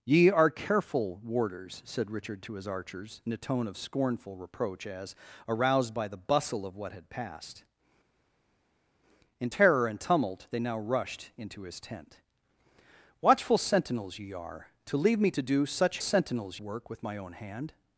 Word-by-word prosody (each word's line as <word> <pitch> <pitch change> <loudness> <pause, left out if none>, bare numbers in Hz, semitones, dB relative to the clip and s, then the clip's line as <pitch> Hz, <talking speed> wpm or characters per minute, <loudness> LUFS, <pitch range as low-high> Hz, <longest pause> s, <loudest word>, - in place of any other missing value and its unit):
"Ye 165 +8 +8
are 160 -4 +7
careful 145 - -1
warders," 105 -5 -4
said 115 -5 -4
Richard 105 -2 -8
to 115 - -10
his 100 0 -10
archers, 95 +2 -9
in 115 - -4
a 110 - -9
tone 125 -4 -1
of 100 - -10
scornful 120 -4 -3
reproach, 90 +2 -6
as, 95 -1 -10 0.3
aroused 125 +1 +2
by 110 -2 -3
the 100 0 -12
bustle 105 +1 0
of 95 -1 -10
what 100 -2 -9
had - - -18
passed, - - -10 1.8
in 120 -1 -3
terror 145 -9 +6
and 105 -2 -6
tumult 170 - +1
they 120 - -3
now 115 -1 -2
rushed 125 +4 -3
into 105 -2 -11
his 90 -2 -11
tent; - - -14 1.0
"watchful 245 +1 +7
sentinels 120 - 0
ye 100 -2 -11
are, 85 -1 -11 0.2
to 140 - -2
leave 215 +8 +4
me 200 -3 +5
to 145 - -2
do 140 +2 +2
such 180 +6 +1
sentinels 120 - 0
work 105 +3 -10
with 115 0 -11
my 105 -1 -6
own 90 -3 -11
hand. 115 - -10
115 Hz, 165 wpm, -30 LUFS, 100-135 Hz, 1.8 s, Ye